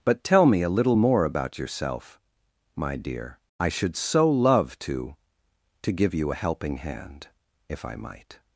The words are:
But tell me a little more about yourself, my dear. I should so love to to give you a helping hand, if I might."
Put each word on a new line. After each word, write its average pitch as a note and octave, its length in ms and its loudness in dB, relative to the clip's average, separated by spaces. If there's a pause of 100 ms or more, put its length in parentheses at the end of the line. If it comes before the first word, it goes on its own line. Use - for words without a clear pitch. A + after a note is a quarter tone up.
But A#2+ 200 2
tell F#3+ 220 6
me G#2 160 6
a F2 80 0
little A#2 260 2
more A2 300 4
about C#2 340 -4
yourself, B1+ 600 -8 (560)
my C#2+ 220 -4
dear. A#1+ 420 -10 (200)
I F2 100 0
should E2+ 280 -2
so D#3+ 340 2
love B2 500 2
to C2 360 -6 (680)
to A2 100 -2
give F2+ 220 0
you D2+ 180 -2
a C#2+ 40 -2
helping D#2 440 -4
hand, C#2 500 -12 (420)
if - 160 -8
I A1 100 -10
might." - 440 -16 (160)